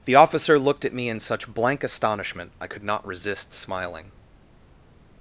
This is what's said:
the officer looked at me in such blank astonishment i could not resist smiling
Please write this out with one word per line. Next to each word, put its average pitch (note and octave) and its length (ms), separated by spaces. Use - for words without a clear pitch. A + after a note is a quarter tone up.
the B2+ 100
officer D#3 420
looked C#3 260
at C3+ 100
me B2 160
in A2+ 100
such A2+ 340
blank B2 300
astonishment G#2 760
i F#2 80
could G#2 200
not G#2 220
resist F#2+ 460
smiling F2+ 600